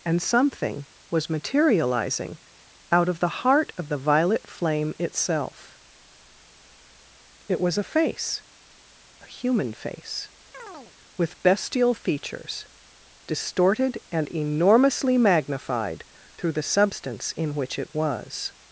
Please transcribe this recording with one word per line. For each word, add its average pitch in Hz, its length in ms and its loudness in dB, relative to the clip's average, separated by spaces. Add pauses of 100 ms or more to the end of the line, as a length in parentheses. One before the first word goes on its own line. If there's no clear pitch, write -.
And 170 160 2
something 196 640 0 (240)
was 160 200 -2
materializing 156 1080 0 (540)
out 175 180 4
of 170 100 -4
the - 220 -2
heart 277 360 4
of 151 120 -8
the 147 80 -2
violet 151 500 2
flame 156 520 -2
itself. - 760 -4 (1700)
It 185 140 0
was 175 160 0
a 202 60 -2
face - 580 -2 (840)
a - 40 -20
human 208 440 -2
face, - 600 -10 (840)
with - 260 -4
bestial 240 500 2
features, - 760 -6 (600)
distorted 202 720 0 (140)
and 160 160 -2
enormously 202 880 4
magnified 135 880 0 (320)
through 165 160 -2
the 147 100 -4
substance - 720 -2
in 156 180 -2
which 143 240 -4
it 139 160 -6
was. 151 600 -4 (180)